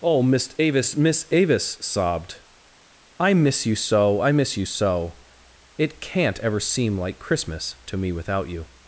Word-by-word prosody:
"Oh, 160 -6 +3
Miss 130 0 +1
Avis! 135 -6 +2
Miss 160 +2 +2
Avis!" 180 +4 +3
sobbed. 85 -1 -3 0.8
"I 185 +3 +4
miss 140 -7 +3
you 110 - +1
so 105 -2 +2
I 140 - +3
miss 145 -6 +2
you 95 - -2
so! 90 -4 -2 0.6
It 155 0 -2
can't 180 -4 -1
ever 110 -2 -1
seem 105 -1 0
like 90 +1 -6
Christmas 80 -1 -4
to - - -8
me 95 -1 -3
without 90 +3 -4
you. 85 -2 -10
110 Hz, 160 wpm, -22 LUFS, 95-150 Hz, 0.8 s, I